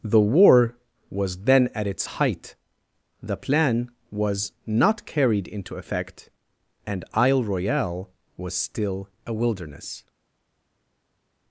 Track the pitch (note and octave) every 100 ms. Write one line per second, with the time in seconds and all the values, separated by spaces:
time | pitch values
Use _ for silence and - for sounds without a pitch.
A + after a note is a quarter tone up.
0 | G#2+ A2 G#2 C#3+ G3 B2+ A#2 - _ _
1 | _ G2 G2 F#2 G#2 C3+ B2 - G2+ G2
2 | - - C#3+ G2 - - _ _ _ _
3 | _ _ G2+ G2 - D3 D3+ A#2 B2 _
4 | _ G#2 G#2 G2 - _ - A2 F3+ A3
5 | - D#3 B2+ G#2 F2+ G2+ F#2+ F2 - F#2
6 | F#2 - - _ _ _ _ _ - G2
7 | - - C3 C3+ A2 F#2+ F#2+ C#3+ G2 F2+
8 | F#2+ _ _ - F2+ - - - G2+ F#2+
9 | F#2+ _ - A2 A#2+ G2 D#2+ D2 - -
10 | _ _ _ _ _ _ _ _ _ _
11 | _ _ _ _ _